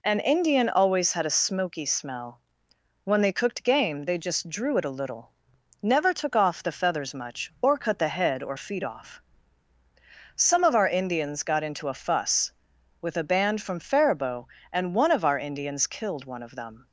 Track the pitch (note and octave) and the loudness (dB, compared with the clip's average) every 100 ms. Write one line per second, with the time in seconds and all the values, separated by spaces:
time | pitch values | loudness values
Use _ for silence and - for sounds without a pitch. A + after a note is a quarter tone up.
0 | - G#3 - D#4+ E4 C4+ A#3 - G3 F#3 | 0 0 2 2 4 4 4 4 4 4
1 | F3+ - D#3 - - F#3+ F#3 - C#3+ - | 2 0 0 0 0 -2 -2 -4 -4 -4
2 | C#3+ B2+ A#2+ A#2+ _ _ _ _ _ _ | -4 -8 -8 -14 _ _ _ _ _ _
3 | - G#3 G3+ - A#3+ - - C#4 G3 D3 | 0 2 2 2 -2 0 0 2 2 -2
4 | D3 F3 F3+ D#3 E3+ D#3 C4 A#3+ D3+ C3 | -4 -4 -2 -4 -6 -4 -2 0 -2 -6
5 | C3+ A#2 - _ _ _ _ _ G#3 C4+ | -6 -8 -14 _ _ _ _ _ 2 4
6 | F4+ E4+ C#4+ A3+ F#3 E3 F3 - F3+ D#3+ | 4 0 0 4 2 2 -6 0 0 0
7 | C3+ C#3 A#2+ - - _ C4 C#4+ - G#3 | -6 -8 -10 -10 -12 _ 2 2 0 0
8 | D#3 D3 F3 C3 - C3+ - G3 B2+ A2+ | -2 2 0 0 -4 -8 -6 -6 -6 -8
9 | - - _ _ _ _ _ _ _ _ | -18 -20 _ _ _ _ _ _ _ _
10 | _ - - - - F4 F4 A#3+ G3 F3+ | _ -20 -18 -2 2 4 6 6 4 2
11 | F#3+ E3+ D3 D3 - D#3 D3+ D3 D3 B2+ | 0 -2 -2 -4 -2 -2 -2 -4 -6 -6
12 | - D3+ G2+ - - _ _ _ _ _ | -2 0 0 -2 -4 _ _ _ _ _
13 | F3 F3+ D3+ F#3 G3+ G#3+ - F3 - C#4 | -6 -4 0 0 2 -2 -4 -8 0 4
14 | D4+ D#3+ C3 B2 A#2+ - - F3+ F#3 F#3 | 4 2 -2 -4 -10 -20 -6 -4 0 2
15 | D#4+ C#4 D#3+ C#3+ C#3+ C#3+ C#3+ C#3+ - - | 4 4 2 2 -2 -6 -6 -4 -6 -4
16 | G#3+ D3+ C3 B2 A#2 C3 A#2 A#2 C3 | -6 -6 -8 -12 -10 -12 -12 -14 _